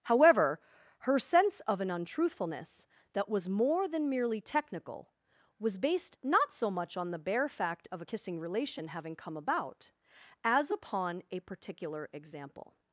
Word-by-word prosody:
However, 305 +8 +8 0.4
her 265 +2 +3
sense 365 - +5
of 200 -3 -1
an 190 - -1
untruthfulness 175 - -3 0.3
that 200 +1 -1
was 200 -4 -1
more 280 - +3
than 315 -4 -1
merely 240 -5 0
technical 300 +7 -4 0.5
was 215 -2 -1
based 330 - -1
not 285 +2 +4
so 220 -3 -1
much 175 -1 -5
on 175 -1 -3
the 170 - -5
bare 220 - +1
fact 170 - -4
of 185 -2 -9
a - - -10
kissing 185 -3 -6
relation 175 - -4
having 165 -1 -9
come 160 0 -11
about, 150 - -3 0.5
as 275 +7 +4
upon 185 - -3
a 185 -1 -6
particular 155 -5 -9
example. 145 -1 -14
195 Hz, 155 wpm, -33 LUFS, 170-275 Hz, 0.5 s, However